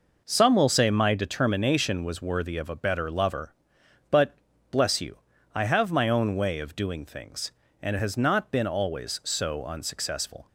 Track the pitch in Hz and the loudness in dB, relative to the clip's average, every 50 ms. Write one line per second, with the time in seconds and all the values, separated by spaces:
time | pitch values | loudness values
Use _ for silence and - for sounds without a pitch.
0 | _ _ _ _ _ - - - 220 254 254 202 151 127 - - 120 110 104 104 | _ _ _ _ _ -6 2 4 6 6 8 6 6 6 6 4 4 4 4 4
1 | 110 104 107 98 101 - - - 135 117 104 95 107 127 156 147 - - 98 90 | 4 4 2 2 -2 -4 0 0 0 2 2 0 2 0 0 0 0 -2 -2 -2
2 | 85 85 85 87 90 90 90 90 85 87 85 82 78 82 85 82 - 98 92 85 | -2 -4 -6 -6 -4 -4 -2 -2 -2 -4 -6 -6 -6 -8 -10 -4 -2 -2 -2 -2
3 | 80 80 80 92 95 95 80 71 80 - _ _ _ _ _ _ _ _ _ _ | -4 -4 0 0 0 0 0 -4 -10 -12 _ _ _ _ _ _ _ _ _ _
4 | _ _ - 147 143 143 _ _ _ _ _ _ _ _ - 127 127 - - - | _ _ 4 4 4 4 _ _ _ _ _ _ _ _ 2 2 2 2 2 -4
5 | 82 62 - _ _ _ _ _ _ _ _ 107 107 110 156 208 226 190 170 143 | -6 -8 -12 _ _ _ _ _ _ _ _ -4 0 2 2 2 2 2 2 2
6 | 120 113 117 117 113 107 95 92 101 98 85 78 76 76 - - 101 92 87 78 | 2 4 2 2 2 2 0 0 0 0 0 -4 -6 -8 -4 -4 -4 -4 -4 -8
7 | 71 - - 67 55 50 - - - - _ _ _ _ _ _ - 104 104 95 | -10 -12 -14 -14 -14 -12 -10 -10 -10 -10 _ _ _ _ _ _ -6 -4 -2 -2
8 | 110 104 95 120 123 147 185 214 - _ - 127 113 98 82 98 101 90 80 67 | -2 -2 -2 0 0 2 2 0 -2 _ -2 -2 0 0 0 -2 -2 -2 -2 -6
9 | 60 57 - - _ - - - 92 80 76 73 64 69 82 80 - - - - | -6 -8 -10 -8 _ -6 -4 -2 -2 -2 -4 -4 -6 -8 -10 -8 -8 -10 -8 -8
10 | - - 73 67 - - - - - _ | -8 -6 -6 -6 -8 -8 -10 -20 -20 _